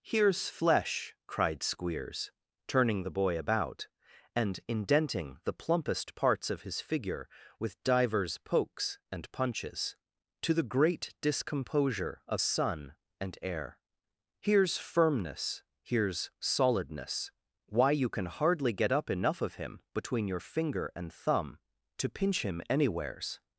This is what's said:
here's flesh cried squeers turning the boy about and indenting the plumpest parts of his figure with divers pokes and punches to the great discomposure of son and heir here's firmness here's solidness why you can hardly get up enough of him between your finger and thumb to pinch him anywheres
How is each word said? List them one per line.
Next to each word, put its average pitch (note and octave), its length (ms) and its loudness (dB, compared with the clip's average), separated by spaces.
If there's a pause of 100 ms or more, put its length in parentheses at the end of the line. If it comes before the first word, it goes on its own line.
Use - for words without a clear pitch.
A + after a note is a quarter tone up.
here's G#3 480 2
flesh - 640 2 (140)
cried D#2+ 340 0
squeers D2+ 680 -4 (360)
turning A2+ 360 2
the E2+ 140 -4
boy F#2 200 2
about D#2+ 500 -2 (480)
and G#2+ 320 0
indenting G#2+ 760 0
the G2+ 100 0
plumpest - 640 -2
parts - 340 0
of F#2+ 140 -4
his - 180 -6
figure F#2 480 -4 (300)
with - 240 -4
divers A2 560 2
pokes - 580 -2 (140)
and F2 200 -8
punches - 640 -4 (460)
to - 120 2
the D3+ 160 0
great D3+ 520 0
discomposure C3+ 1040 0
of G#2+ 140 -2
son D#2+ 560 -2 (240)
and F#2+ 220 -6
heir D#2+ 360 -6 (600)
here's G3+ 380 4
firmness C3+ 840 0 (200)
here's G#2+ 560 0
solidness F2+ 920 -2 (360)
why B2 240 4
you C#3 180 2
can F#2 180 -2
hardly D3 460 0
get G#2 180 2
up C#3+ 200 0
enough A2 320 0
of F#2+ 120 -4
him B1+ 280 -10 (100)
between A2 340 -2
your F2+ 140 -2
finger A#2 540 -2
and E2+ 180 -8
thumb E2 460 -2 (400)
to B2 100 -2
pinch - 340 -2
him F2 280 -4
anywheres E2+ 680 -2 (200)